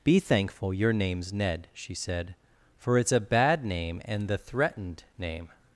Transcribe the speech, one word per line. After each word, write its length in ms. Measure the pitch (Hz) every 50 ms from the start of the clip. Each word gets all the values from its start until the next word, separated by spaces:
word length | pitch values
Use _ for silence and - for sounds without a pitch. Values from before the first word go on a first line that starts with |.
| _
"Be 160 | 143 170 190
thankful 540 | - - 135 101 98 95 - - - 95 95
your 200 | 95 107 113 113
name's 380 | 107 95 92 90 90 87 90
Ned," 360 | 101 101 104 92 82 82 82 _ _
she 200 | - - - 90
said, 420 | - - - 87 87 87 90 90 _ _ _ _ _ _ _ _ _
"for 180 | - 123 123
it's 140 | 123 120 -
a 80 | 131 120
bad 440 | 104 - 120 113 127 147 165 160 127
name 380 | 104 90 85 85 82 85 87 -
and 220 | - 107 104 104
the 100 | 98 104
threatened 680 | - - - 123 123 143 165 - - 98 90 87 - - _ _
name!" 320 | - 92 82 80 82 82 80 - _ _ _ _